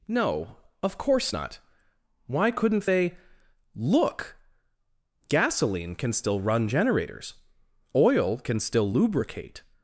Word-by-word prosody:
"No, 230 +2 -2 0.3
of 195 0 -2
course 265 -1 +1
not. - - -7 0.7
Why 230 - +2
couldn't 220 -3 +1
they 180 -2 +1 0.6
Look. - - 0 0.9
Gasoline 90 -2 +1
can 120 +6 -3
still 100 -2 -1
run 110 +2 +1
generators. - - -1 0.6
Oil 115 - +4
can 120 -3 -3
still 105 -2 0
lubricate. 220 - -1
175 Hz, 105 wpm, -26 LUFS, -, 0.9 s, Oil